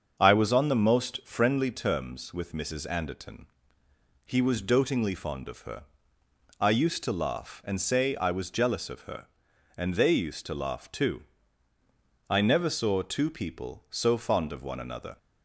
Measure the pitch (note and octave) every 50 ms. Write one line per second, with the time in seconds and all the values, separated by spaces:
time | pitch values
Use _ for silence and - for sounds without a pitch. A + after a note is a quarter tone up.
0 | _ _ _ _ F#2+ G2 G#2 A2 G#2+ G2+ A#2+ B2+ C#3+ D3 C3+ A2+ G#2 A2 A#2+ B2+
1 | A#2+ - - - _ - - - A#2 B2+ C#3 C3+ C3+ B2+ A2 - - A2 E2 C#2
2 | B1+ B1+ B1 C2 - - - F2 E2+ - - D#2 D2 - D#2+ D2+ C#2 - E2+ F2
3 | D#2+ D2 C2 _ - - G#1+ - - _ _ _ _ _ _ _ _ _ _ _
4 | _ _ _ _ _ - - B2+ B2 B2+ B2+ A2 G2 F#2+ A#2+ C3 C3+ - C#3+ B2
5 | A2+ G2+ F#2 - - D#2 C#2+ C2 B1 B1 A#1 - - A#1+ A1 - - _ _ _
6 | _ _ _ _ _ _ _ _ _ _ - _ G#2 G#2 A2+ A#2 D#3 E3+ - -
7 | - C3+ G#2 E2+ D#2 C#2 A#1+ A1+ - - - - - - G2+ F#2 - - B2+ B2+
8 | C3 C3+ B2+ D#2+ F2+ F2+ F2+ F#2 F#2 - - A2 A#2+ B2+ A2 F2 - - C2 -
9 | - - C2 A#1 - _ _ _ _ _ _ _ _ _ _ - F2+ F#2 F2+ F#2
10 | C3 E3 E3+ C3 F2+ D2+ C#2+ - - - D#2+ C#2+ C#2 C2+ B1+ - - - - -
11 | C#3+ A2+ C#2+ - - _ _ _ _ _ _ _ _ _ _ _ _ _ _ _
12 | _ _ _ _ _ _ G2 G2+ G2+ G#2+ C#3 F3 F3 D#3+ - - A#2 G#2+ G2 F#2+
13 | - - - - D3 D#3 D#3 - G2 D#2+ - - B1+ B1 C2 - _ _ - -
14 | - A#2+ A#2+ A2+ - - A2 F#2 D#2 D2 C#2+ C2 C2 C2+ C2 B1 B1 B1 A#1+ A#1
15 | - A1 - _ _ _ _ _